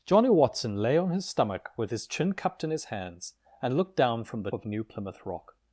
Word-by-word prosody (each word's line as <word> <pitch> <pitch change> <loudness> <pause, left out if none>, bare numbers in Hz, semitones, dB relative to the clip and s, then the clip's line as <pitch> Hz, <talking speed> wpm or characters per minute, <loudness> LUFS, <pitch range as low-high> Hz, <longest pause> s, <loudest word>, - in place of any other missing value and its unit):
Johnny 215 +7 +7
Watson 125 - +4
lay 115 +9 +3
on 175 +1 +2
his 185 +1 -1
stomach 95 - -1
with 115 0 -3
his 115 -1 -4
chin 190 +10 0
cupped 185 -2 -4
in 160 - -2
his 155 -1 -3
hands 90 -3 -9 0.3
and 125 +2 0
looked 190 0 0
down 115 -2 +3
from 110 0 -8
the - - -5
of - - -5
New 110 0 -4
Plymouth 100 -4 -11
Rock. - - -10
120 Hz, 230 wpm, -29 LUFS, -, 0.3 s, Johnny